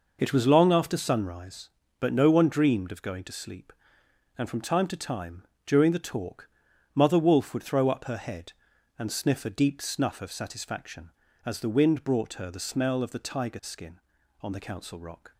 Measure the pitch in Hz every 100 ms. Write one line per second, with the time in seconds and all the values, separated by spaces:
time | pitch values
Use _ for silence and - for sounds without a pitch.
0 | _ _ 127 135 120 151 180 170 - 170
1 | - 120 95 87 92 - - _ _ _
2 | 127 123 151 165 160 147 151 110 90 92
3 | 104 92 95 - - 95 - _ _ _
4 | _ _ _ - 117 117 - 170 185 170
5 | - 113 85 87 _ _ - 143 160 170
6 | - 113 90 - - _ _ _ _ 139
7 | 143 175 165 151 - 120 - 139 131 -
8 | - 110 - 87 85 _ _ _ _ -
9 | 107 - 147 131 113 98 143 139 - -
10 | 123 - 95 - 104 - - 107 - -
11 | 82 _ _ _ - 107 113 113 156 151
12 | - 123 110 - 90 90 - 135 131 127
13 | 120 120 - 139 120 - - - 82 85
14 | _ _ _ _ 107 90 - 90 - 87
15 | 85 82 -